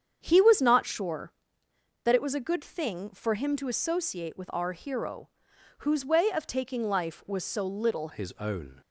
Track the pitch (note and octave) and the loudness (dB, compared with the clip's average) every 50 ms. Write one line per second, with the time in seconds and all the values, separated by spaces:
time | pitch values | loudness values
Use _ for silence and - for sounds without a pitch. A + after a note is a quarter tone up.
0 | _ _ _ _ - - E4 F#4 G4 A4 A4 - C4+ B3 A#3+ B3 - - - - | _ _ _ _ 0 6 6 8 10 8 8 8 6 4 4 4 4 -2 -6 -6
1 | G3 F3 D#3+ C#3+ - F3+ _ _ _ _ _ _ _ _ _ _ _ _ _ _ | -4 -4 -6 -6 -10 -14 _ _ _ _ _ _ _ _ _ _ _ _ _ _
2 | _ A#3+ A#3+ B3 - C#4+ B3+ C#4+ A#3+ - E4+ D#4 - - - - D#4+ A#3 F#3 E3+ | _ 4 4 4 2 0 -4 -2 -2 -2 -2 -2 -4 -10 -6 -4 -4 -4 -4 -6
3 | F#3+ G#3 - - - A3+ G#3+ G3+ C4 D4 C#4+ C#4+ C#4 C4 A#3 - - D#4+ E4 F4+ | -10 -10 -14 -6 -2 -2 0 0 0 -2 -2 -2 -2 -4 -4 -4 -2 -2 -2 -2
4 | E4+ - - F3+ E3+ D#3+ - F#3 F3+ - - F3 F3 F3+ F3+ - - C#4 C4+ A#3+ | -2 -4 -6 -6 -6 -6 -8 -10 -10 -6 -4 -4 -4 -4 -6 -8 -8 -6 -4 -4
5 | E3+ - G2 F2 - _ _ _ _ _ _ _ - - _ _ - C#4+ D4+ C#4+ | -4 -6 -8 -10 -14 _ _ _ _ _ _ _ -20 -20 _ _ -2 0 0 0
6 | C4+ C4 D#4+ E4 F#4+ G#4+ - D#4 - - - B3+ B3+ - C4 A#3+ A3+ G#3 G3+ F#3 | 0 2 2 2 2 2 0 -2 -4 -2 -4 -4 -4 -2 -4 -4 -2 0 0 0
7 | E3+ E3 - - - - G3+ F#3+ - - - G#3+ G3 F#3+ G3 G3+ A3+ A#3 - D#3+ | 0 -2 -8 -10 -8 -6 -6 -4 -4 -4 -4 -4 -4 -4 -4 0 0 0 0 0
8 | D3+ D3+ - - G2 F2 - - G#2 G#2+ G2+ F2 D2+ C2 C2 - _ _ | -6 -8 -6 -8 -8 -8 -6 -6 -4 -4 -4 -4 -6 -10 -16 -20 _ _